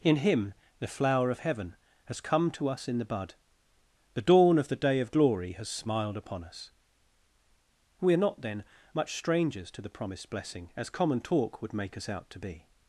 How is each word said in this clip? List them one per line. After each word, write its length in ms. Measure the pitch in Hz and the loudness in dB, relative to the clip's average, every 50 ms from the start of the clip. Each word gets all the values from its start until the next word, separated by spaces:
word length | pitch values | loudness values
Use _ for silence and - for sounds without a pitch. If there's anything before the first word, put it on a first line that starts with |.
In 160 | - 170 151 | 6 4 4
him 360 | 143 139 208 180 117 101 101 95 _ _ _ _ _ | 4 4 2 2 2 0 -2 -8 _ _ _ _ _
the 80 | 117 | -10
flower 420 | 104 - - 139 135 135 131 127 123 | -10 -4 0 2 2 4 2 2 0
of 100 | 120 - | -2 -2
heaven 360 | - 165 143 110 95 85 - _ _ _ _ _ _ | -4 -4 -4 -4 -6 -10 -10 _ _ _ _ _ _
has 160 | - - - | -12 -12 -10
come 280 | - - 156 160 170 165 | -2 0 2 2 2 0
to 160 | - - 147 | 0 -2 -4
us 200 | 135 135 - - | -4 -4 -4 -6
in 100 | - 120 | -4 -4
the 80 | 120 120 | -4 -2
bud, 300 | - 113 98 95 - - _ _ _ _ _ _ _ _ _ _ _ _ _ _ _ _ | -2 -4 -6 -6 -8 -12 _ _ _ _ _ _ _ _ _ _ _ _ _ _ _ _
the 80 | 123 | -2
dawn 360 | 113 - 180 185 180 175 170 | 6 8 8 10 10 8 6
of 100 | 156 143 | 4 2
the 80 | - 131 | 0 -4
day 240 | - - 139 135 131 | 0 2 2 2 2
of 120 | 123 113 | 0 0
glory 420 | - 156 151 131 110 92 90 90 90 | 4 4 6 6 4 0 -4 -8 -8
has 160 | - 110 - | -10 -10 -10
smiled 480 | - - - 110 110 113 107 104 101 | -10 -8 -6 -2 -2 -2 -2 -2 -6
upon 260 | 107 - - 101 90 85 | -8 -8 -8 -10 -10 -10
us. 280 | 85 - - - - _ _ _ _ _ _ _ _ _ _ _ _ _ _ _ _ _ _ _ _ _ _ _ _ _ _ | -12 -16 -18 -18 -18 _ _ _ _ _ _ _ _ _ _ _ _ _ _ _ _ _ _ _ _ _ _ _ _ _ _
We 120 | 185 185 170 | 2 4 4
are 20 | |
not, 240 | 165 202 202 - - | 4 2 0 -2 -4
then, 220 | 127 110 104 104 101 _ - - _ _ _ | -8 -6 -6 -8 -10 _ -20 -20 _ _ _
much 220 | 156 156 - - | -4 -4 -4 -6
strangers 540 | - - 170 165 170 170 151 - 101 87 - | -6 -2 0 2 2 2 0 -2 -6 -12 -12
to 100 | - - | -14 -14
the 80 | 98 107 | -14 -14
promised 400 | - - 117 95 95 - - _ | -10 -8 -8 -8 -8 -12 -12 _
blessing 420 | - 101 - - - 90 87 - _ | -8 -8 -8 -8 -12 -14 -14 -12 _
as 140 | 120 117 - | -10 -10 -10
common 300 | - - 185 156 131 117 | -4 -2 0 0 0 -2
talk 420 | - - 180 156 117 - - - | -2 0 0 0 0 -2 -6 -10
would 120 | - 110 - | -10 -8 -6
make 240 | 104 98 95 - | -6 -6 -6 -10
us 100 | - - | -12 -10
out 220 | - 101 87 - _ | -8 -10 -10 -10 _
to 80 | - 92 | -16 -12
be. 300 | 98 98 85 82 _ _ _ _ _ | -12 -12 -12 -14 _ _ _ _ _